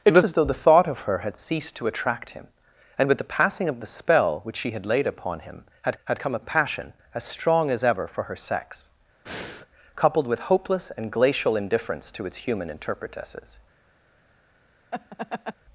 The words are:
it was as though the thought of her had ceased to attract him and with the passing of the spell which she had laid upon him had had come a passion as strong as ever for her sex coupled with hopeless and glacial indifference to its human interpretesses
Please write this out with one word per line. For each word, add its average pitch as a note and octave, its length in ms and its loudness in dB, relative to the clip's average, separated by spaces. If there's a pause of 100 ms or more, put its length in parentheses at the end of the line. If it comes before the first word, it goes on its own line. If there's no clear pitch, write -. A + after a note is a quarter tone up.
it G3 100 8
was F3+ 120 8
as F#3+ 100 0
though D#3+ 120 4
the C3+ 160 -2
thought E3 260 8
of C3 140 -6
her G2 180 0
had G#2 160 -6
ceased - 400 -6
to A#2+ 120 -4
attract A2 420 -4
him - 180 -16 (500)
and C#3 120 2
with C3+ 80 4
the - 80 -6
passing F#3 420 0
of B2 140 -4
the A2 40 -10
spell G2+ 580 2
which A2 120 -8
she - 160 -4
had G#2 140 -8
laid B2 200 2
upon F2 360 -4
him - 240 -16 (160)
had - 220 -2
had B2 160 -2
come C3 160 -2
a A2 40 -4
passion - 540 -2 (220)
as A#2+ 80 -6
strong E3 480 0
as A#2 120 0
ever F#2+ 220 2
for G2+ 180 -8
her F#2+ 120 -8
sex - 540 -8 (1040)
coupled D3+ 320 2
with A#2 140 -2
hopeless F#3 560 0
and A2 160 -6
glacial B2+ 420 2
indifference G2+ 560 -2
to G2+ 160 -8
its F2 120 -8
human F2+ 320 -4
interpretesses - 920 -10 (2250)